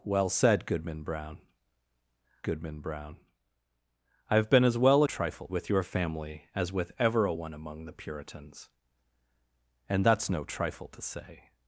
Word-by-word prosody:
"Well 100 -2 +1
said, 95 - +4
Goodman 80 -1 -4
Brown 75 -1 -8 1.0
Goodman 80 -1 -6
Brown! 75 0 -9 1.1
I 110 - +4
have 110 0 +3
been 130 -1 +8
as 120 -1 +4
well 135 +4 +7
trifle 145 - -3
with - - -5
your 95 -2 +3
family 80 -4 -5
as 90 -1 -2
with 90 -2 -3
ever 115 -3 +3
a 85 - -1
one 80 -1 -7
among 75 +1 -12
the 80 - -12
Puritans; 75 -1 -13 1.2
and 95 0 +1
that's 115 -4 +4
no 80 -6 -1
trifle - - -5
to - - -19
say. - - -10
85 Hz, 150 wpm, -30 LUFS, 75-100 Hz, 1.2 s, been